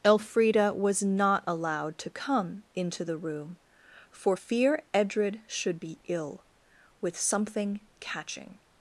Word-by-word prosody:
Elfrida 215 0 +6
was 200 +1 +2
not 195 0 +4
allowed 160 -2 -2
to - - -7
come 210 -7 -2
into 180 -1 -3
the 165 -2 -4
room 160 +2 -8 0.5
for 195 -2 +1
fear 250 +11 +2
Edred 205 +1 +2
should 180 -4 -2
be 160 -2 -11
ill 160 -5 -5 0.6
with 175 -2 -3
something 205 -1 0 0.2
catching. - - -8
200 Hz, 125 wpm, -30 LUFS, 170-210 Hz, 0.6 s, Elfrida